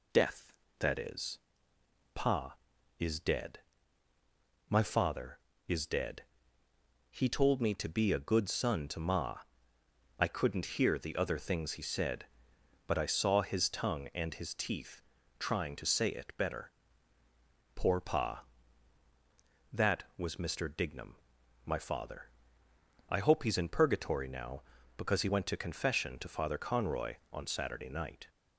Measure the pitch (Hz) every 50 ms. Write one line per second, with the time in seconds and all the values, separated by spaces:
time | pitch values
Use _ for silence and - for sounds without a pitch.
0 | _ _ _ 113 101 - - - - - - _ _ _ _ _ - 71 67 62
1 | 57 - - - - - - - _ _ _ _ _ _ _ _ _ _ _ _
2 | _ _ _ - - 127 101 76 67 65 - _ _ _ _ _ _ _ _ _
3 | 87 82 76 76 _ - 76 64 - - - - _ _ _ _ _ _ _ _
4 | _ _ _ _ _ _ _ _ _ _ _ _ _ _ 101 107 110 - - 117
5 | 95 80 73 67 64 67 - - _ _ _ _ _ - 87 80 73 - 73 71
6 | 64 55 - - - _ _ _ _ _ _ _ _ _ _ _ _ _ _ _
7 | _ _ - - 131 123 - - 139 139 139 131 120 107 101 - - 82 82 110
8 | 110 101 82 71 71 - 110 113 107 98 - - - 120 110 82 73 73 - 92
9 | 80 90 92 90 67 58 53 - - _ _ _ _ _ _ _ _ _ _ _
10 | _ _ _ - 90 - - - - 117 95 95 85 - - - 135 107 80 71
11 | - 82 - - 92 - 82 73 - - 92 80 80 76 - - - - - -
12 | 87 69 62 62 - _ _ - - _ - _ _ _ _ _ _ - 85 78
13 | 78 - - - - 101 98 101 98 - - 92 - - - - - 107 82 71
14 | 69 - _ 87 82 82 - - 85 - - - - - 110 78 - - - -
15 | _ _ _ _ _ _ _ _ - - 117 98 82 73 73 - - - - -
16 | 113 101 - - - - - - 98 87 62 57 - - _ _ _ _ _ _
17 | _ _ _ _ _ _ _ _ _ _ _ _ _ _ _ - - 98 90 90
18 | - - - 73 60 57 57 - - - _ - _ _ _ _ _ _ _ _
19 | _ _ _ _ _ _ _ _ _ _ _ _ _ _ - 110 110 104 92 -
20 | - - _ - 90 82 - - 87 80 - - 85 78 76 - 90 76 - 64
21 | 57 50 50 - _ _ _ _ _ _ _ _ - - 78 76 - - 73 60
22 | 55 - 50 - - - - - - - _ _ _ _ _ _ _ _ _ -
23 | _ - - 98 95 143 156 - - 113 95 92 87 85 - - 160 143 110 -
24 | - - 78 69 67 65 65 65 60 62 65 69 - - - - - - - -
25 | 101 - 101 92 - 98 98 101 95 - 101 - - 87 82 - - 135 123 -
26 | - 65 64 65 - 90 - - 78 76 76 76 - - 120 123 110 82 69 60
27 | 58 58 60 - _ _ - - 71 - - - 71 - - - - 64 67 80
28 | 82 - - _ - - _ _ _ _ _